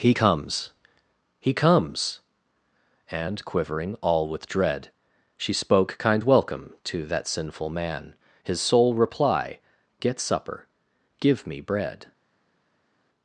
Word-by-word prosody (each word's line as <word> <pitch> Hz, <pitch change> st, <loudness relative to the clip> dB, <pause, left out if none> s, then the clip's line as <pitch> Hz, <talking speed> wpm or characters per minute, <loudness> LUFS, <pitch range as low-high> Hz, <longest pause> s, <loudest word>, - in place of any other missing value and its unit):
He 120 Hz, 0 st, +6 dB
comes 90 Hz, -, +1 dB, 0.7 s
he 130 Hz, -, +1 dB
comes! 165 Hz, +4 st, +3 dB, 0.9 s
and, 80 Hz, +5 st, -5 dB
quivering 80 Hz, +7 st, -3 dB
all 80 Hz, -7 st, +1 dB
with 80 Hz, -, -8 dB
dread, 70 Hz, -3 st, -1 dB, 0.5 s
She -, -, -2 dB
spoke 95 Hz, -1 st, +3 dB
kind 110 Hz, -1 st, +2 dB
welcome 130 Hz, +4 st, +3 dB
to 85 Hz, -3 st, -4 dB
that -, -, -3 dB
sinful 80 Hz, 0 st, -4 dB
man. 80 Hz, -3 st, -6 dB, 0.3 s
His 90 Hz, -3 st, -3 dB
sole 120 Hz, +3 st, +5 dB
reply, 115 Hz, 0 st, +1 dB, 0.4 s
'Get -, -, -1 dB
supper -, -, -3 dB, 0.5 s
give 140 Hz, -4 st, +3 dB
me 70 Hz, -, -9 dB
bread!' 100 Hz, +6 st, -4 dB
95 Hz, 115 wpm, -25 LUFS, 80-115 Hz, 0.9 s, He